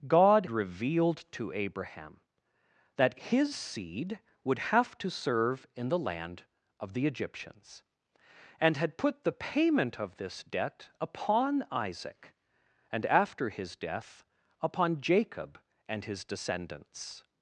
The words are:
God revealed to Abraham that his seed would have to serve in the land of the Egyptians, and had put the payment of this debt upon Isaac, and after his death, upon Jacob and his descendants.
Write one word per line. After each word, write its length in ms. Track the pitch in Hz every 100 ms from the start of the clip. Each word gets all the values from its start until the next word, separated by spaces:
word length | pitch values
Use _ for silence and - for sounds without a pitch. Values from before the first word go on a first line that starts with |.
| 135
God 400 | 165 190 214 175
revealed 760 | 113 95 90 123 165 170 160 -
to 180 | - 101
Abraham 720 | 95 101 98 90 - 78 78 _ _ _ _ _ _ _
that 240 | - 127 -
his 340 | - 247 294
seed 640 | - - - 87 90 180 214 _ _
would 140 | 131 127
have 380 | - 226 240 -
to 100 | 190
serve 580 | - - 117 117 131 -
in 140 | - 123
the 100 | 175
land 440 | 120 85 85 90 - _ _ _
of 140 | 101
the 120 | 110
Egyptians, 800 | 147 120 107 - - 104 - - _ _ _ _ _ - - -
and 160 | 160 143
had 200 | 165 -
put 260 | 285 277
the 80 | 170
payment 680 | - - 277 330 285 123 -
of 180 | 101 -
this 260 | 95 -
debt 460 | - 92 123 - - _
upon 640 | 160 - - 214 269 285 -
Isaac, 600 | 131 101 85 - - - _ _ _ _ _ _
and 140 | 113 104
after 420 | 165 202 - 120
his 260 | 104 92
death, 480 | - 82 95 - - _ _ _ _
upon 400 | 165 - 170 160
Jacob 580 | 127 185 233 - 71 - _ _ -
and 180 | 107
his 180 | 104 95
descendants. 1000 | - 98 - 90 87 73 - - - - _ _